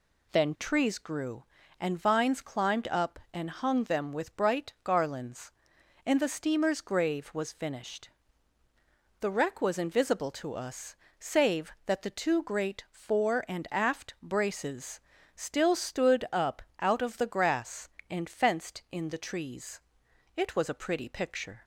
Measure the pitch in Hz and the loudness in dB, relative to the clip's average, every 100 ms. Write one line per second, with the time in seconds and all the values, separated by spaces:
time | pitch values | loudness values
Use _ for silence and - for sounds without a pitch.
0 | _ _ _ 170 147 156 - 302 254 190 | _ _ _ 2 2 -2 -2 2 2 -2
1 | - 151 131 117 _ _ - _ 185 175 | -6 -6 -6 -8 _ _ -20 _ -4 0
2 | 208 220 247 262 - - 196 220 226 175 | 4 4 4 0 -4 0 2 2 0 -2
3 | 170 - - 170 165 - 262 254 226 156 | -2 -4 -10 -8 -8 -2 0 2 2 0
4 | 147 147 165 - 208 262 - _ - 180 | 0 -6 -6 2 2 2 -4 _ 2 2
5 | 156 135 123 120 - _ _ _ _ _ | 2 -2 -8 -12 -18 _ _ _ _ _
6 | - 269 285 - 311 311 320 302 - 190 | 0 2 2 0 0 2 2 0 0 2
7 | 165 143 - 160 156 - 156 127 120 - | 2 0 -4 -6 -6 -4 -6 -6 -10 -14
8 | - _ _ _ _ _ _ _ _ _ | -18 _ _ _ _ _ _ _ _ _
9 | _ _ 208 202 349 - 196 175 170 226 | _ _ -2 2 0 2 0 2 0 2
10 | 269 196 139 - 156 117 127 - - - | 2 0 0 -6 -8 -6 -8 -10 -16 -18
11 | _ _ - 311 269 165 156 - - 190 | _ _ 0 4 4 2 -2 -10 -2 -2
12 | 202 - 311 330 320 208 196 196 - - | -2 -4 2 2 2 -2 -2 -4 -16 -20
13 | - 214 214 240 - 180 165 - 226 - | 0 2 4 0 -2 -6 -2 0 0 0
14 | - - 170 196 202 - 147 127 - - | -10 -18 -2 0 0 -2 -8 -8 -12 -16
15 | _ _ _ - - 294 330 349 - - | _ _ _ -14 -4 2 4 2 -2 2
16 | 254 254 - 180 147 - - - 185 233 | 4 4 2 0 0 -2 -20 -2 0 2
17 | 247 - 233 190 175 131 117 - - - | -2 -2 -2 2 2 2 -4 -14 -16 -20
18 | _ 180 170 - 247 165 - - _ 180 | _ -6 -6 2 2 2 -6 -16 _ -6
19 | 160 160 - 180 143 123 - - _ _ | -6 -6 -6 -6 -6 -10 -14 -18 _ _
20 | _ _ _ - 381 - 160 139 - 165 | _ _ _ -4 -2 0 -2 -4 -4 -4
21 | - - 180 - - 113 | -4 -6 -6 -6 -10 -14